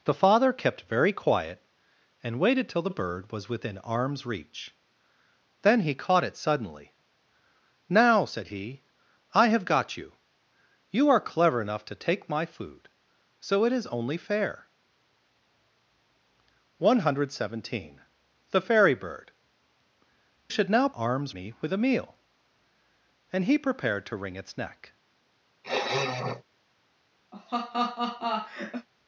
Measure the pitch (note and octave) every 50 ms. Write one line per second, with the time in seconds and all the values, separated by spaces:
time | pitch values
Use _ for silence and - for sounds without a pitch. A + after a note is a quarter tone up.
0 | _ - C#3 - - F#3+ G#3 A#3 C4 C4 B3+ - - B2+ - - - _ A2+ A#2
1 | D3 G3+ G3 - - - A#2 F#2 D#2+ D#2+ F#2 _ _ _ _ _ _ _ _ _
2 | _ _ _ _ - A#2+ A#2 B2+ E3 A3+ C4+ C4 A#3 - - F3 E3 F#3+ F#3 -
3 | F#2+ F2+ F2 F#2 F#2+ - - G#2+ G#2 - A#2+ A2 - A2 F#2+ G2+ - A#2 A2+ A#2+
4 | B2+ C#3 C#3+ C3+ - A#2+ A2+ E2 - _ _ - - - _ _ _ _ _ _
5 | _ _ _ _ _ _ _ _ _ _ _ _ - G3+ A#3+ A#3+ F3 D3+ C3+ -
6 | - - F#3 F3+ C#3 G2+ - - - D#3 D3+ C#3 A2+ F2 D2+ D2 D2 _ _ _
7 | _ _ _ _ _ _ _ _ _ _ _ _ _ _ _ _ _ _ E3+ G#3
8 | A#3+ A#3+ A3+ G#3 C#3+ - - A#2 F#2+ F2+ G2+ G2 G2 A#2 C3+ - _ _ _ _
9 | _ _ _ _ _ _ - F#3+ A#3 A3+ A3 A3 F3+ - D#3+ C3+ A#2 - - -
10 | D2 D2 _ _ _ _ _ _ _ _ _ _ _ _ _ _ _ _ - A3
11 | D4 D4 C4 G3+ - - - D#3+ E3+ E3 C3 A#2+ G#2+ G#2 G#2+ G#2+ - - G#2 -
12 | - - F3+ - - - D3+ D3+ E3+ - - - G2 D#2 C#2 - _ - _ _
13 | _ _ _ _ _ _ _ _ - - G3+ G3 A3 A#3+ B3+ B3+ F#3+ - - A#2+
14 | A#2 B2 D#3 F3 - - G#3 G#3+ G3+ C3 - - - _ _ _ _ _ _ _
15 | _ _ _ _ _ _ _ _ _ _ _ _ _ _ _ _ _ _ _ _
16 | _ _ _ _ _ _ _ _ _ _ _ _ _ _ _ _ D#3 G3+ C4 A#3
17 | D#3 D3+ C3+ C#3+ C#3+ C3+ - - A#2 F#2+ A2+ A2+ G2+ - C3 G#2 E2 D2+ C#2 C#2
18 | _ _ _ _ _ _ _ _ _ _ - F#3+ F3+ - A#3 A3 G3+ E3+ C3 G2+
19 | - E2+ C#2+ - - - _ _ _ _ _ _ _ _ _ _ _ _ _ _
20 | _ _ _ _ _ _ _ _ _ _ - - F#3+ E3 G#3 A#3+ C4+ C4+ - -
21 | A2+ A#2 B2+ C3+ D3 C3+ - F#2 F#2 G#2+ A2 _ - D3 F3+ G3+ A#3 C4+ B3+ D#3
22 | - - - _ _ _ _ _ _ _ _ _ _ _ _ _ _ _ _ _
23 | _ _ _ _ _ _ - F#3 F#3 G#3 D4 D4 - C#4 B3+ - - A#2 G#2 G2+
24 | G2 - A#2 G2 G2 F#2+ F2+ F#2+ F#2+ - - - A2 - - _ - - _ _
25 | _ _ _ _ _ _ _ _ _ _ _ _ _ - - - - - C3 C3+
26 | C#3 B2+ B2+ B2+ B2 B2+ A#2 - _ _ _ _ _ _ _ _ _ _ _ _
27 | _ _ _ _ _ _ - G3+ - _ A#3+ A#3+ A3+ - - A#3+ A#3 A3+ - A#3
28 | A#3+ A#3 - - - A#3 A3 A3 - - - - G#3+ - - B3 - _ _ _
29 | _